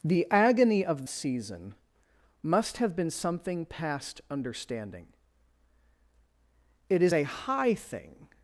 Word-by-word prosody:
The 170 +1 +3
agony 220 -1 +6
of 160 -7 -3
season 115 - -6 0.7
must 215 +9 +1
have 220 -7 0
been 170 -3 -1
something 170 +1 -4
past 150 -4 -7
understanding. 115 - -8 1.8
It 185 -2 +3
is 180 -1 +6
a 155 -3 +4
high 250 - 0
thing. - - -14
165 Hz, 105 wpm, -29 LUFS, 135-195 Hz, 1.8 s, agony